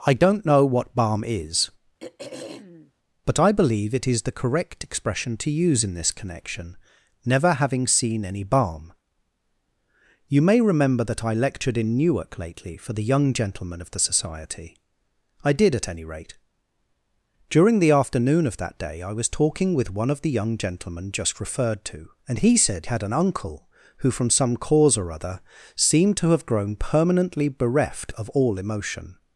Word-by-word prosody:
(I 140 -2 +4
don't 190 - +3
know 140 -2 +6
what 125 -2 -2
balm 110 -3 0
is, 85 -8 -1 1.6
but - - 0
I 200 - +6
believe 115 - 0
it 130 0 -2
is 120 -5 0
the - - -5
correct - - -4
expression 115 -2 -5
to 130 +9 -4
use 155 -6 +2
in 100 -3 -5
this 85 -2 0
connection 90 0 -12 0.5
never 135 +8 +4
having 135 -4 -1
seen 110 -3 +3
any 100 +2 -8
balm.) 95 -8 -1 1.4
You 140 0 +3
may 205 +9 +5
remember 140 - +2
that 110 - -6
I 115 -1 -2
lectured 130 0 -2
in 115 0 -1
Newark 160 - -1
lately 85 0 -12
for 120 - -11
the 110 0 -5
young 135 +2 +1
gentlemen 95 -7 -6
of 85 - -19
the - - -11
Society? 80 -1 -1 0.7
I 145 - +3
did 200 +6 +3
at - - -4
any 85 -3 -11
rate. 80 0 -15 1.1
During 205 +8 +5
the 165 -4 +5
afternoon 140 +3 +2
of 110 - -6
that - - -9
day 85 +3 -9
I 100 +3 -8
was 115 +1 -1
talking 170 +5 0
with 120 -8 -2
one 110 +6 -3
of 145 0 -3
the 160 - -1
young 115 -2 -2
gentlemen 90 -2 -8
just - - -2
referred 110 +1 -4
to, 80 +2 -12 0.2
and 120 - -4
he 235 +5 +5
said 220 - +3
had 115 -3 -5
an 100 +2 -5
uncle 165 - -3 0.3
who, 130 - 0
from 120 0 -2
some 120 +1 +4
cause 150 -1 +4
or 90 -5 -6
other, 90 +3 -10 0.3
seemed 185 +7 +4
to 165 -1 +2
have 165 - +2
grown 105 -2 -3
permanently 160 - +1
bereft 130 +2 -2
of 110 -1 -11
all 125 -8 +1
emotion. 100 -2 -7
120 Hz, 170 wpm, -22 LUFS, 100-150 Hz, 1.6 s, know